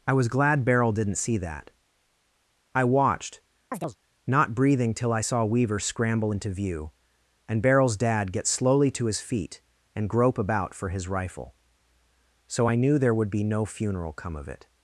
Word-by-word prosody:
I 135 - +3
was 130 -2 +3
glad 140 +2 +2
Beryl 120 -2 +4
didn't 100 -4 -2
see 115 -2 0
that. 85 -7 -9 1.0
I 130 0 +3
watched, 135 +2 +1 0.9
not 115 - +3
breathing, 130 -3 +2
till 120 +1 -2
I 110 -1 0
saw 115 +1 0
Weaver 110 -1 +1
scramble 115 -1 -1
into 105 0 -4
view, 90 -5 -6 0.6
and 110 -1 -2
Beryl's 130 -4 +4
dad 105 -5 0
get - - -3
slowly 135 +2 +4
to 120 - -3
his 105 -5 -1
feet - - -6 0.3
and 105 -2 -4
grope 120 +3 +3
about 105 -4 -2
for 100 - -7
his 95 0 -7
rifle; 90 -10 -7 0.9
so 120 - 0
I 115 0 +2
knew 135 +5 +4
there 125 -6 +3
would 110 -2 0
be 105 +1 -2
no 105 +1 -1
funeral 95 -5 -6
come 80 0 -11
of 75 - -12
it. - - -15
110 Hz, 175 wpm, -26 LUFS, 100-125 Hz, 1.0 s, Beryl